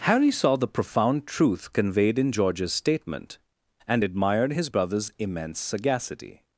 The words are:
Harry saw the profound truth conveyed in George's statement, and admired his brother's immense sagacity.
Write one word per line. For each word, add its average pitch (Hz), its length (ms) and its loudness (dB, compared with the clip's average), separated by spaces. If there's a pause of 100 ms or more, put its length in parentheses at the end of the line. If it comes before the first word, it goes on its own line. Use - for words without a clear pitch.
Harry 269 260 4
saw 135 260 2
the 127 100 0
profound 123 600 0
truth - 460 0
conveyed 104 440 2
in 131 140 0
George's 92 420 0
statement, 82 640 -4 (500)
and 117 160 2
admired 101 520 2
his 160 180 -4
brother's 104 540 -2
immense 82 400 -6
sagacity. - 840 -4 (140)